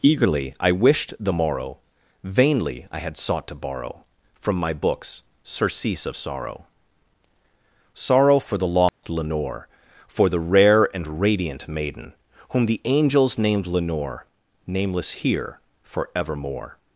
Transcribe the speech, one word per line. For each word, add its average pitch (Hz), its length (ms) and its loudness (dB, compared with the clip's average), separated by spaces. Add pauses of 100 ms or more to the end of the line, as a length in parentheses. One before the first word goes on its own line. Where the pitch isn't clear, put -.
Eagerly 92 560 2
I 90 120 4
wished 113 480 2
the 98 140 0
morrow; 71 480 -2 (440)
vainly 95 680 0
I 80 80 -8
had 80 180 -8
sought - 320 -4
to 78 60 -10
borrow 67 500 -10 (280)
From - 220 -4
my 82 180 -2
books - 500 -4 (200)
surcease - 640 -4
of - 120 -6
sorrow 62 520 -8 (1300)
sorrow 139 440 4
for - 180 -4
the 90 100 0
lost 90 420 0
Lenore 78 600 -4 (380)
For 98 220 2
the 85 100 0
rare 98 540 6
and 78 280 -6
radiant 90 460 -2
maiden 76 460 -8 (360)
whom 120 180 0
the 110 180 -2
angels 135 540 2
named 104 280 0
Lenore 82 600 -4 (400)
Nameless 92 460 -2
here 92 480 -4 (220)
for - 320 -6
evermore. 69 640 -6 (180)